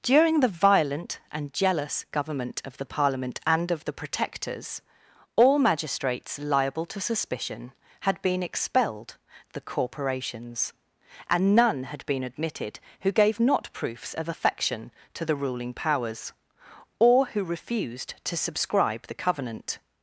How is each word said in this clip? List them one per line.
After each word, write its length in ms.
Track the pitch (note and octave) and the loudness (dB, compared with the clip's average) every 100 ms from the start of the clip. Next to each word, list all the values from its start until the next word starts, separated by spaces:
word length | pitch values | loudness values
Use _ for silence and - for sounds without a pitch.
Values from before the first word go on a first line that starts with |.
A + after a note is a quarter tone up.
During 360 | - C#4 E4 D#4+ | 6 6 6 4
the 80 | B3+ | 2
violent 720 | E3+ G3 G3 D3 D3 F3 - _ | 4 6 6 4 -2 -6 -12 _
and 220 | D#3 D3 | -6 -4
jealous 520 | - F#3+ E3+ C#3+ - | 0 0 0 -2 -6
government 540 | - D3+ C#3+ C#3+ B2 - | -4 -4 -2 -4 -4 -6
of 120 | - - | -10 -10
the 100 | C3+ | -6
parliament 520 | - C#3+ C3 B2+ - | 2 2 2 -4 -4
and 240 | - D#3+ E3+ | 0 2 2
of 160 | D#3+ | -2
the 80 | - | -2
protectors, 880 | - D3+ - A3+ - - G#2 - - _ _ _ _ _ | -8 -8 -4 -4 -4 -8 -8 -8 -14 _ _ _ _ _
all 240 | - B3+ C#4+ | 6 6 6
magistrates 800 | A#3+ D#3+ D3+ - C3+ B2 - - | 4 2 -2 -2 -2 -2 -6 -8
liable 480 | D3 C#3 C3+ D#3 E3+ | 0 2 2 -2 -6
to 120 | G3+ | -6
suspicion 720 | - A3+ - B2+ - A#2 B2 _ _ _ | -4 -4 -4 -6 -6 -8 -10 _ _ _
had 180 | - F#3+ | -2 0
been 180 | F#3 F3+ | -2 -2
expelled 760 | F3+ - - C4 F#3 G#2+ A2+ - _ - _ | -4 -6 0 2 2 -2 -12 -20 _ -20 _
the 80 | C#3 | -10
corporations; 1120 | - - B2 - C#3 C3 - A#2 A#2+ A#2 - _ _ _ _ - - | -4 -2 -2 -2 -2 -2 -6 -8 -8 -6 -6 _ _ _ _ -20 -2
and 260 | F3 F#3+ | 2 6
none 280 | G#3 A#3+ C#3+ | 6 4 0
had 200 | B2+ C#3 - | -6 -8 -4
been 160 | C3+ | -2
admitted 560 | C3 - D#3 - G#2+ - - - | -4 -4 -6 -4 -8 -8 -20 -4
who 100 | F#3+ | 0
gave 280 | G3 G#3 A3 | 4 4 4
not 320 | A#3 C#4+ - | 2 2 -2
proofs 420 | - C3 A#2 - | -6 -6 -6 -10
of 160 | - D#3 | -6 -6
affection 600 | D#3+ D#3 - - A2 A#2 _ _ | 0 -2 0 -4 -4 -8 _ _
to 140 | - D#3 | -6 -2
the 100 | D3 | 0
ruling 380 | C#3 B2 A#2+ | -2 -2 -6
powers, 580 | B2 D#3+ C#3 A#2 A2+ - _ _ _ - - - _ | -4 0 0 -2 -6 -14 _ _ _ -20 -20 -20 _
or 280 | A#3+ B3 C4+ G#3+ | 6 6 2 -2
who 80 | |
refused 680 | F3 E3+ - A#3 C3 B2 - - | -4 -6 -4 -4 -4 -6 -12 -8
to 140 | - E3+ | -6 -4
subscribe 680 | - D3+ - G#3 B2+ A2+ - | -6 -6 0 2 2 -2 -10
the 120 | - | -4
covenant. 600 | - D#3+ B2+ A2 - - _ _ | -2 -2 -4 -8 -8 -10 _ _